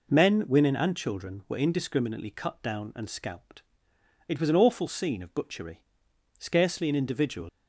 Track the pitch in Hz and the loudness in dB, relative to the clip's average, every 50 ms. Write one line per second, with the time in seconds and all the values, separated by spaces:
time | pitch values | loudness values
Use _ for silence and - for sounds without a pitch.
0 | _ _ 139 151 180 202 208 214 208 131 127 147 147 143 139 113 143 185 180 - | _ _ 4 6 6 6 4 2 2 4 4 4 6 4 4 2 0 -2 -2 -2
1 | - 123 104 95 92 95 95 101 - _ 113 117 139 165 165 175 - - - 139 | -4 -4 -4 -4 -8 -10 -12 -12 -8 _ -4 0 0 0 0 -2 -4 0 -2 0
2 | 120 113 110 107 107 107 _ - - - - _ - 117 107 104 104 107 - - | 0 0 -4 -8 -8 -10 _ -6 -8 -8 -8 _ -8 -6 -6 -6 -8 -10 -10 -10
3 | 110 104 - - - 107 90 87 _ _ - - _ _ _ _ _ _ _ _ | -10 -10 -10 -10 -8 -10 -10 -10 _ _ -20 -20 _ _ _ _ _ _ _ _
4 | _ _ _ _ _ - 165 135 160 151 156 175 220 247 - - 175 - - - | _ _ _ _ _ -6 -4 -2 2 2 6 6 6 6 4 2 -8 -6 -6 -6
5 | 190 165 123 90 90 87 _ 143 - _ - - 85 82 82 _ _ _ _ _ | -4 -4 -4 -4 -6 -6 _ -6 -6 _ -10 -12 -12 -12 -12 _ _ _ _ _
6 | _ _ _ _ _ _ _ _ - - - 170 180 175 - - 175 151 143 143 | _ _ _ _ _ _ _ _ -10 0 2 2 2 2 0 -2 -2 0 0 0
7 | 135 123 127 120 151 123 - - 85 85 _ _ _ | 0 -2 0 -2 -2 -2 -2 -10 -10 -12 _ _ _